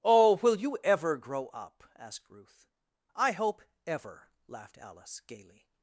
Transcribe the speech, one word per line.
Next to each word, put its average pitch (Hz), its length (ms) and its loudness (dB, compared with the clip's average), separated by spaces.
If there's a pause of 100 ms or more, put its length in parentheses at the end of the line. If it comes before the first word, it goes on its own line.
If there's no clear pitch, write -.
"Oh, 220 400 6
will 233 120 6
you 240 280 -6
ever 165 340 0
grow 131 300 -8
up?" 104 360 -16 (120)
asked - 340 -18
Ruth. - 380 -20 (480)
"I 247 160 0
hope 208 300 -4 (260)
ever!" 131 440 -10 (160)
laughed 107 300 -18
Alice, 87 440 -18
gaily. 101 480 -20 (140)